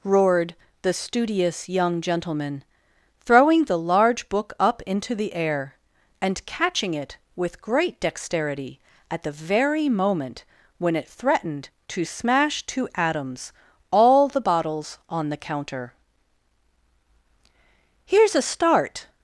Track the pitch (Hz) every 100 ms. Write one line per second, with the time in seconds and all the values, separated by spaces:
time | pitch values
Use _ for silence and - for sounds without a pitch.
0 | 196 196 190 180 170 - _ _ 185 175
1 | - 240 226 202 175 - - 185 180 170
2 | 170 175 170 151 147 139 _ _ _ _
3 | _ _ - 240 285 330 294 175 165 185
4 | 226 233 - 202 214 - 196 240 - 196
5 | - 214 214 170 160 147 135 _ _ _
6 | _ _ 196 185 - - 349 - 202 151
7 | 135 - _ - 175 - - 254 349 -
8 | 165 - - 170 151 139 131 131 _ _
9 | _ 165 156 147 160 208 277 311 294 208
10 | 196 180 131 - _ _ _ _ 175 165
11 | - - 247 302 170 143 - _ - -
12 | 165 - 233 262 294 - - - 247 -
13 | 165 156 131 127 - _ _ _ _ 196
14 | 233 269 277 277 220 170 160 156 151 -
15 | _ 165 151 147 - 147 143 131 123 _
16 | _ _ _ _ _ _ _ _ _ _
17 | _ _ _ _ _ _ _ _ _ _
18 | _ 392 427 294 - - 339 269 135 -
19 | - _